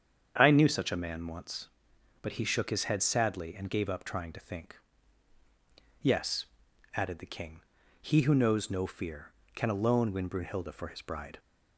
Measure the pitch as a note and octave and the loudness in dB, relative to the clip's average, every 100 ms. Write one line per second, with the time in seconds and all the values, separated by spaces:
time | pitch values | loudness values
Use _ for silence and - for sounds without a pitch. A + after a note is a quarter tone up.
0 | _ _ _ - C#3 D3 D3+ - - F2+ | _ _ _ 6 8 10 6 4 -2 -4
1 | E2+ E2 E2+ E2 - - - _ _ _ | -4 -6 -8 -8 -10 -14 -14 _ _ _
2 | _ _ A2 - A2 - - G#2+ - G2+ | _ _ -8 -4 -2 0 0 -2 0 0
3 | - B2 A2 F#2 E2 F#2 F#2+ G#2+ G2 F#2 | 2 2 2 0 -8 -6 -2 0 0 -4
4 | - F#2+ E2+ - - F2 E2 - _ _ | -4 -6 -6 -12 -10 -10 -10 -20 _ _
5 | _ _ _ - _ _ _ - _ _ | _ _ _ -20 _ _ _ -20 _ _
6 | C#3+ G2 - - - _ _ _ _ - | 0 0 -2 -8 -10 _ _ _ _ -4
7 | F#2+ E2 - - E2+ D#2+ _ _ _ _ | -4 -6 -12 -12 -12 -14 _ _ _ _
8 | - D3+ C3+ C#3 A#2 G#2+ - G2 F#2 - | 2 4 6 4 4 2 0 -4 -4 -4
9 | E2+ D2 - _ _ - A2+ G2+ A2+ A#2+ | -8 -8 -18 _ _ -4 -2 0 2 4
10 | A2+ F#2+ F#2 F#2 F2 G2 E2+ - E2 - | 2 -2 -4 -4 -4 -6 -6 -10 -12 -10
11 | - D#2 D2 - _ _ _ | -8 -8 -8 -16 _ _ _